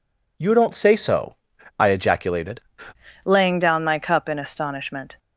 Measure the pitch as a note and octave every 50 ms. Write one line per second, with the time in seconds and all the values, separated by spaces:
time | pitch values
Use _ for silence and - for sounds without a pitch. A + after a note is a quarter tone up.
0 | _ _ _ _ _ _ _ _ D#3 G3+ A3+ A#3 A#3 A3 - - - G3+ A3 G#3
1 | - - G2+ D2+ - - _ _ _ _ _ _ - - _ - G#2+ G2+ G2 F#2+
2 | - G#2 F2+ - - F#2+ F2 E2+ E2 F2+ A#2 - _ _ _ - - - - _
3 | _ - - _ _ F3 F#3+ G3 F#3+ F#3 F3+ F3 F3+ E3+ D#3+ D#3+ D#3+ D#3 D#3 D3+
4 | - - E3+ D#3 - - D3+ D3 C#3+ - - - D#3 C#3+ C#3 C#3 C3+ - C#3+ C3+
5 | C3+ C3 - _ _ _ _